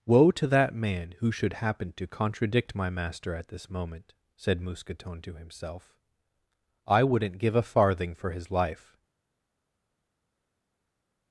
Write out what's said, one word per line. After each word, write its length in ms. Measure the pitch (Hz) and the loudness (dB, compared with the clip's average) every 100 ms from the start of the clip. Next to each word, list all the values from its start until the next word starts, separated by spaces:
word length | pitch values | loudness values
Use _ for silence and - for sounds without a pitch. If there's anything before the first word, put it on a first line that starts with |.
"Woe 260 | - 120 165 | 6 8 8
to 160 | - 143 | 6 2
that 260 | 135 135 | 4 2
man 400 | 113 110 90 87 90 | 0 -2 -2 -6 -2
who 120 | 117 | -2
should 220 | 107 101 | 0 -4
happen 400 | - 113 107 90 | -2 -4 -4 -8
to 140 | - 92 | -8 -12
contradict 680 | - 107 - 110 120 - | -4 -4 -2 0 0 -2
my 140 | 101 92 | -4 -4
master 460 | 90 85 85 95 | -4 -6 -6 -8
at 140 | 82 80 | -8 -10
this 200 | 87 - | -16 -10
moment," 440 | 92 85 82 - _ _ | -8 -8 -10 -18 _ _
said 240 | _ - 90 | _ -2 -2
Mousqueton 640 | 90 85 - 85 - 85 | -4 -10 -12 -12 -12 -14
to 140 | 90 | -14
himself; 640 | 80 82 - 80 87 _ _ _ _ _ _ _ _ _ _ - | -16 -18 -12 -12 -12 _ _ _ _ _ _ _ _ _ _ 2
"I 160 | 104 | 4
wouldn't 340 | 135 117 104 92 | 4 2 0 0
give 180 | 113 | 2
a 60 | 117 | 2
farthing 540 | - - 98 92 87 | 2 4 4 4 -4
for 160 | 85 95 | -4 -6
his 180 | 87 87 | -6 -2
life." 480 | 92 87 82 _ _ _ _ _ _ _ _ _ _ _ _ _ _ _ _ _ _ _ _ _ _ _ _ _ | 0 0 -4 _ _ _ _ _ _ _ _ _ _ _ _ _ _ _ _ _ _ _ _ _ _ _ _ _